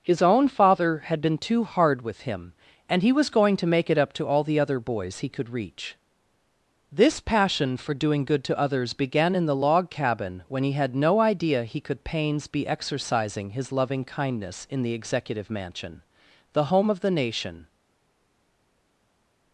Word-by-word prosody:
His 175 0 +1
own 210 +11 +7
father 190 - +4
had 160 +1 -4
been 160 0 +1
too 230 +9 0
hard 160 - +2
with 115 -4 -9
him, 90 -3 -9 0.3
and 180 +1 +2
he 235 - +6
was 290 0 +3
going 205 -3 +4
to 180 - -2
make 170 0 +2
it 160 -2 +3
up 140 - +2
to 155 - -5
all 145 +1 +2
the 150 0 0
other 140 -2 0
boys 105 -6 -6
he 140 - -5
could 115 - -8
reach. 115 -8 -8 1.0
This 230 - +4
passion 180 - +1
for 150 +5 -5
doing 145 0 0
good 145 -1 0
to - - -2
others 135 -4 -1
began 155 +7 +1
in 180 -2 +1
the 145 -3 +1
log 155 +6 +3
cabin 115 - -3
when 135 0 -3
he 140 0 0
had 140 -3 -1
no 160 +11 +4
idea 170 - +1
he 115 +6 -8
could 145 -1 -8
pains 150 -3 -3
be 145 -2 -4
exercising 110 -9 -3
his 130 +3 -7
loving 135 0 -1
kindness 120 - -6
in 135 -2 -4
the 120 -1 -2
Executive 115 -2 -5
Mansion 95 -5 -9 0.5
the 150 +2 0
Home 190 +3 +4
of 205 -4 -1
the 200 - +1
Nation. 110 - -3
145 Hz, 180 wpm, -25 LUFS, 120-170 Hz, 1.0 s, own